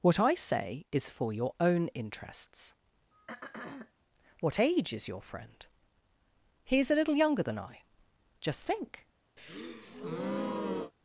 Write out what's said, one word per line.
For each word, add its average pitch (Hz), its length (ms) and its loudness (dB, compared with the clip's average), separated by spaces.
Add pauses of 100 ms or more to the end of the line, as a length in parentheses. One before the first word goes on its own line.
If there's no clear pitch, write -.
What 175 180 6
I 247 140 6
say 113 580 0
is - 200 2
for 113 200 -2
your 117 280 -2
own 175 300 4
interests. - 840 -8 (1700)
What 160 200 0
age 269 360 4
is 107 160 -4
your 95 120 -6
friend?" - 440 -14 (1000)
"He 262 160 4
is 269 100 2
a 302 60 6
little 311 200 4
younger 294 280 4
than 107 160 -2
I." - 240 -12 (560)
"Just - 260 -2
think! - 380 -6 (2000)